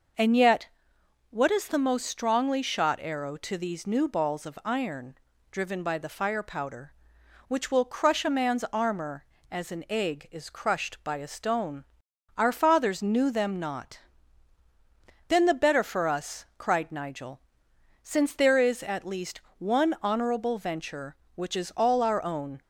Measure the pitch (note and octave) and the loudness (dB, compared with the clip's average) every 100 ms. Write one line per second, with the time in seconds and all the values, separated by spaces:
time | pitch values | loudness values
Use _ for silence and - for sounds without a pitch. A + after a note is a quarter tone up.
0 | _ - A3 A#3+ A#3+ A3 - _ _ _ | _ 0 4 8 8 6 -2 _ _ _
1 | _ _ _ G#3+ D4 G#4 - D4+ C4 B3+ | _ _ _ 0 2 2 0 0 2 0
2 | - - A3+ A3+ C4+ C4+ B3+ - D#3 - | -4 -4 0 0 0 -2 -4 0 0 0
3 | D#3+ D3+ C#3+ D3+ - F#3 F3+ E3+ G3 A#3 | -4 -6 -6 -10 -8 -6 -4 -6 -2 0
4 | D4+ F3 D3+ D3+ D#3 - G#3+ B3+ A#3+ C#3 | 0 0 0 -2 -8 -10 -4 -4 -4 -8
5 | B2 - _ _ _ F#3+ F#3 F#3+ E3+ D#3+ | -12 -20 _ _ _ -6 -4 -4 -2 -4
6 | D#3 - G3 G#3+ G#3 E3 C#3 A#2+ D3 - | -6 -4 -2 -2 -6 -6 -6 -8 -16 -20
7 | _ _ _ - _ C4 - C4 B3 - | _ _ _ -20 _ -6 0 0 0 2
8 | D4+ D#4 D#4+ C4+ B3+ B3 - G#3+ A3+ G3 | 2 2 0 0 0 0 -2 -2 -2 -2
9 | D3+ C#3+ _ _ _ F3+ F3 E3+ - A3 | -6 -10 _ _ _ -8 -8 -10 -6 -2
10 | F#3 D3 - D#3+ - - A3 F#3 - - | -2 -4 -12 -14 -14 -4 -2 0 -2 -8
11 | - D3 D3 - A3 A#3 F3+ C#3 - _ | -6 -6 -8 -8 -2 -2 -2 -8 -14 _
12 | _ _ _ - A#3 B3 D#4 D#4+ A#3+ F#3 | _ _ _ 0 0 4 4 6 4 0
13 | G3+ A3+ C#4 A3 G3+ F#3 D#3+ C3+ - - | 2 2 2 2 0 -2 -4 -6 -10 -20
14 | _ _ _ _ _ _ _ _ _ _ | _ _ _ _ _ _ _ _ _ _
15 | - _ _ E4+ F4 C4+ D4+ C#4+ G#3 F#3+ | -20 _ _ 4 6 6 4 4 2 0
16 | E3 D3 - - - _ - E3+ D#3+ D3+ | 0 0 -4 -14 -18 _ 0 0 0 -8
17 | C#3+ C#3 B2+ C#3 _ _ _ _ _ _ | -8 -10 -14 -14 _ _ _ _ _ _
18 | - D4+ C#4+ - C4+ C4+ B3 A#3+ A3 G3 | -2 2 2 4 6 6 4 2 -6 -6
19 | F3+ F#3+ F3+ - _ _ F#3 B3 D#4+ - | -6 -6 -6 -12 _ _ 0 2 2 0
20 | G#3 A3 A#3+ A#3+ A#3+ A3+ F#3 D#3+ - D3 | -2 0 0 0 -2 -2 -4 -6 -8 -10
21 | C#3 - _ - F3+ F#3+ F3 - A#3 B3 | -12 -14 _ -8 -4 -4 -4 0 2 4
22 | A3+ G#3+ E3+ D#3+ C#3+ C#3 | 2 0 -2 -4 -6 -10